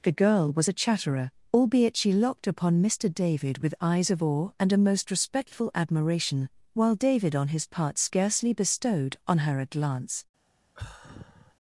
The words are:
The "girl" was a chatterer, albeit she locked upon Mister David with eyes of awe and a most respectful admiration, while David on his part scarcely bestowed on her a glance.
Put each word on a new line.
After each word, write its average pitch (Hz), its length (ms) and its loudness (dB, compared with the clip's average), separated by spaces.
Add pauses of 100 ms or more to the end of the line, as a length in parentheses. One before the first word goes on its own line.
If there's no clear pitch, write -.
The 175 200 2
"girl" 196 280 4
was 156 160 0
a 196 60 0
chatterer, 143 580 -2 (220)
albeit 240 460 4
she 202 160 2
locked 233 320 0
upon 175 380 2
Mister 214 260 0
David 151 480 -2
with 147 240 -2
eyes 175 300 0
of 165 100 0
awe 156 380 -2
and 190 120 2
a 202 60 4
most 196 320 2
respectful - 640 -4
admiration, 160 760 -2 (240)
while 226 180 2
David 208 420 0
on 143 120 0
his 156 180 -4
part 147 320 -4
scarcely 208 560 0
bestowed 180 640 -2 (100)
on 175 120 2
her 147 200 0
a 135 60 -4
glance. 139 600 -6 (1400)